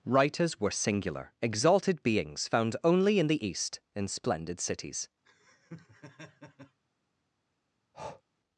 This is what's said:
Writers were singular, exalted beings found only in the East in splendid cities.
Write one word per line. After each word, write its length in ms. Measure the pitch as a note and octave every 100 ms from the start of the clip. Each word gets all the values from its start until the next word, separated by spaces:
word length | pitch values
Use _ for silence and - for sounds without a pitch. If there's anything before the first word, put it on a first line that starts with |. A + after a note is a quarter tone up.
Writers 560 | - C3 D3 - E3+ -
were 120 | G2+
singular, 640 | - - G2+ F2+ C#2+ C2 _
exalted 600 | A#2+ G#2+ D3 F#3+ F#3+ F3
beings 460 | A#2+ G#2+ D2+ D2 -
found 260 | A#2+ A2+ -
only 360 | E3 F3+ G3 G#3
in 80 | D#3
the 180 | D#3 G#2
East 340 | E2 - - _
in 140 | G#2 G2
splendid 500 | - B2+ E2 D#2+ F2
cities. 520 | - F#2 D2+ - - _ _ _ _ _ _ E3 _ - D3 - D#3 _ C#3+ _ C#3 _ _ _ _ _ _ _ _ _ _ _ _ - - - _ _ _